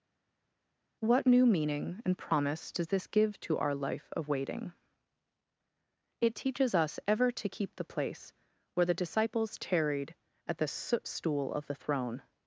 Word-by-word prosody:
What 240 +5 +4
new 250 0 +8
meaning 160 0 +1
and 185 0 0
promise 145 +2 -1
does 170 -2 -2
this 195 -1 0
give 215 -1 +2
to 155 - 0
our 145 - +1
life 140 +1 -4
of 150 - -3
waiting! 150 +9 -3 1.5
It 230 -1 +3
teaches 265 -3 0
us 160 -3 +2
ever 215 +5 +4
to 230 -4 -3
keep 195 +1 -6
the - - -4
place - - -5 0.4
where 175 -1 +4
the 175 -1 +2
disciples 220 +5 -1
tarried 155 -2 0 0.3
at 170 - -2
the 155 - +1
soot' 235 +10 -2
stool 145 -4 -2
of 150 0 -4
the 145 - -4
Throne. 130 -3 -3
175 Hz, 155 wpm, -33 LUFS, 145-220 Hz, 1.5 s, new